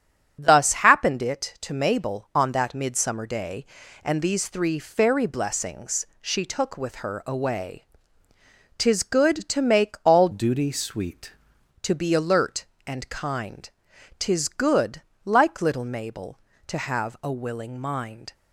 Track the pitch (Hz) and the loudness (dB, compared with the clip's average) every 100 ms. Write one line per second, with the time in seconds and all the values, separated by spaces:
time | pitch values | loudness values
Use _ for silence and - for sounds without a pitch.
0 | _ _ _ - 147 151 - - 214 285 | _ _ _ 0 6 8 6 4 6 6
1 | 180 131 123 143 - - - 139 147 240 | 4 0 -4 -6 -10 -12 -10 -2 0 0
2 | 117 101 _ 147 131 127 123 135 135 123 | -2 -8 _ 0 2 2 -2 -2 -4 -2
3 | - 113 110 117 87 98 - - - - | -4 -4 -6 -6 -6 -10 -14 -20 -20 -10
4 | - 156 175 196 - 180 170 156 - - | -2 0 0 -2 -4 -2 -2 -2 -6 2
5 | 220 269 214 135 104 - 95 71 117 - | 2 2 -2 -2 -4 -4 -8 -10 -8 -8
6 | - _ - - 180 - 262 - 127 - | -8 _ -6 -6 -4 -4 -4 -4 -10 -8
7 | 104 101 - 131 131 110 92 92 _ _ | -8 -8 -6 -4 -2 -4 -8 -14 _ _
8 | _ _ _ _ _ _ _ - 233 202 | _ _ _ _ _ _ _ -2 0 2
9 | - 254 302 311 - 277 262 214 208 - | 2 4 4 2 -4 -2 4 4 2 0
10 | - 170 185 98 117 127 143 131 - 113 | 4 6 6 2 0 0 -2 -4 -8 -6
11 | 90 - - _ _ _ _ _ - 160 | -6 -8 -20 _ _ _ _ _ -4 -2
12 | 170 165 160 185 123 - - _ - 131 | 2 0 4 2 2 -4 -14 _ -12 -12
13 | - - 147 131 104 - - _ _ _ | -10 -8 -6 -6 -8 -14 -20 _ _ _
14 | - - - 175 143 - 277 247 110 - | -20 -8 -2 -2 -2 -2 2 2 0 -8
15 | _ _ - 226 320 - 165 135 123 123 | _ _ 2 4 2 2 -2 -2 -6 -8
16 | 110 - - - _ _ - 151 139 123 | -8 -10 -14 -16 _ _ -10 -8 -4 -4
17 | 110 120 143 127 120 117 113 127 135 139 | -4 -8 -8 -6 -8 -8 -10 -10 -6 -6
18 | 113 110 - _ _ | -8 -12 -18 _ _